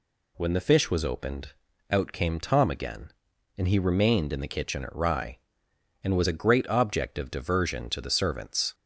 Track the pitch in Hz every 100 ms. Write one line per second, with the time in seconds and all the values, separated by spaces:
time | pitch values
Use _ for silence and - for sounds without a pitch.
0 | _ _ _ - 85 90 - 151 - 85
1 | 78 62 67 69 65 _ _ _ _ 101
2 | 90 - 85 82 - 139 110 67 64 53
3 | - _ _ _ _ - 92 98 90 90
4 | 107 113 73 71 73 - 71 73 64 -
5 | 82 73 58 - _ _ _ _ _ _
6 | 98 92 90 82 107 123 - 113 117 -
7 | 64 - 67 71 69 92 85 64 57 -
8 | 60 - 92 64 52 - - -